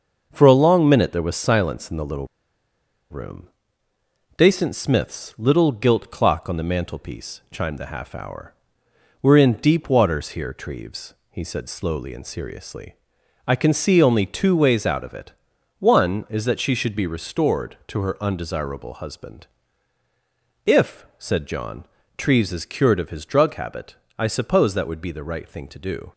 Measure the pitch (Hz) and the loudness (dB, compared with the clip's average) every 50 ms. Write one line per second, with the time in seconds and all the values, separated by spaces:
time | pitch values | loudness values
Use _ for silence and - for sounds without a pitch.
0 | _ _ _ _ _ _ _ - 147 139 131 131 147 165 185 180 160 147 143 120 | _ _ _ _ _ _ _ 8 8 8 8 8 6 6 6 6 6 6 6 6
1 | 87 - - 85 80 85 - - - - 117 107 95 76 62 - - - 82 80 | 4 2 0 -2 -2 -2 -4 -2 0 2 2 2 2 0 -4 -8 -10 -10 -8 -8
2 | 76 69 71 69 69 - _ _ _ _ _ _ _ _ _ _ _ _ _ _ | -6 -6 -6 -8 -8 -12 _ _ _ _ _ _ _ _ _ _ _ _ _ _
3 | _ _ 76 69 55 50 50 50 50 _ _ _ _ _ _ _ _ _ _ _ | _ _ -14 -12 -12 -12 -14 -18 -20 _ _ _ _ _ _ _ _ _ _ _
4 | _ _ _ _ _ _ _ - 160 190 190 - 175 143 - - - - 131 101 | _ _ _ _ _ _ _ 4 4 4 4 2 -4 -4 -4 -6 -2 0 2 0
5 | 67 - - - - - _ - 110 127 147 170 170 151 123 101 123 123 117 107 | 0 -2 -10 -18 -18 -18 _ -2 2 2 4 4 4 2 0 2 2 2 2 2
6 | - _ - - 120 98 80 80 _ - 90 82 82 85 90 90 85 - - 71 | -2 _ -4 2 2 2 2 0 _ -6 -4 -4 -2 -2 -2 -2 -4 -6 -10 -12
7 | - - - - - - - - _ _ - - 92 80 76 65 67 - 76 64 | -12 -12 -14 -14 -14 -16 -18 -18 _ _ -8 -6 -6 -6 -4 -8 -10 -10 -10 -12
8 | 64 - - - 50 50 50 50 - - _ _ _ _ _ _ _ _ _ _ | -12 -12 -12 -12 -12 -12 -12 -14 -16 -18 _ _ _ _ _ _ _ _ _ _
9 | _ _ _ _ - 135 143 147 139 127 110 - - 151 160 - - - 135 123 | _ _ _ _ 4 6 8 8 8 6 4 2 2 2 2 2 0 0 2 4
10 | 107 85 80 73 - - - - - 65 65 - - 78 69 58 55 57 - - | 4 4 2 -4 -6 -8 -10 -8 -8 -8 -10 -10 -10 -10 -10 -10 -12 -14 -14 -16
11 | - - _ _ _ _ _ 92 85 - - 78 67 - - - - 85 80 71 | -18 -18 _ _ _ _ _ -10 -10 -8 -8 -10 -10 -10 -12 -6 -4 -4 -4 -4
12 | 62 67 60 60 - - - 87 73 55 - - - - - 55 - - _ _ | -6 -10 -12 -12 -14 -12 -10 -10 -10 -10 -10 -14 -16 -14 -16 -14 -16 -16 _ _
13 | _ _ _ _ _ _ _ _ _ - 131 - - 156 147 - - 202 190 175 | _ _ _ _ _ _ _ _ _ -4 -2 2 2 0 2 2 0 4 6 6
14 | 156 127 117 110 98 - - - - 190 180 160 151 135 120 107 - 92 71 65 | 6 6 4 2 0 -2 -2 0 2 2 4 4 4 4 2 2 0 -2 -4 -4
15 | 62 62 - 50 - - _ _ _ _ _ _ _ _ _ _ 190 220 247 160 | -6 -10 -14 -14 -16 -18 _ _ _ _ _ _ _ _ _ _ 2 4 4 4
16 | 117 90 95 107 104 _ 104 107 107 123 110 - - - 127 - - 120 101 104 | 4 2 -2 -4 -6 _ -6 -4 -2 -2 -4 -2 -2 -4 -4 -2 -4 -4 -2 -2
17 | 98 82 82 80 - - - - 160 135 95 71 62 - - _ _ - - 107 | -4 -4 -4 -8 -10 -8 -4 -2 0 0 0 -2 -4 -8 -14 _ _ -8 -6 -4
18 | 98 95 - - 104 101 98 85 85 80 90 78 76 69 71 67 - 62 62 - | -4 -4 -4 -4 -4 -4 -4 -4 -6 -6 -4 -6 -4 -6 -8 -10 -12 -14 -12 -12
19 | - 73 - _ - - 55 - - _ _ _ _ _ _ _ _ _ _ _ | -12 -14 -12 _ -18 -18 -18 -20 -20 _ _ _ _ _ _ _ _ _ _ _
20 | _ _ _ _ _ _ _ _ _ _ _ _ _ 202 269 302 151 - - - | _ _ _ _ _ _ _ _ _ _ _ _ _ 2 4 4 2 0 -8 -20
21 | - _ _ _ - - 107 85 73 - 85 69 60 53 53 60 - _ _ _ | -20 _ _ _ -6 -4 -4 -4 -4 -6 -8 -8 -8 -10 -12 -14 -16 _ _ _
22 | _ _ _ - - 151 135 120 104 87 90 85 - _ - - 143 123 104 87 | _ _ _ -6 0 2 2 2 2 0 -6 -10 -10 _ -4 0 2 2 2 2
23 | 82 - 85 78 - _ - 135 156 151 - - 64 55 - 60 - - - _ | -2 -8 -10 -12 -12 _ 0 2 2 0 -2 -10 -10 -10 -10 -12 -14 -14 -20 _
24 | _ _ _ - 110 110 - - 117 - - 190 151 107 92 98 - 67 82 80 | _ _ _ -4 -4 -2 -2 -4 -4 0 2 2 2 2 0 -4 -4 -4 -6 -8
25 | 82 90 73 76 71 78 82 78 - _ _ 80 69 69 - 73 76 95 85 - | -8 -8 -8 -8 -8 -8 -8 -10 -10 _ _ -14 -14 -14 -16 -10 -8 -8 -8 -8
26 | - 87 _ | -10 -16 _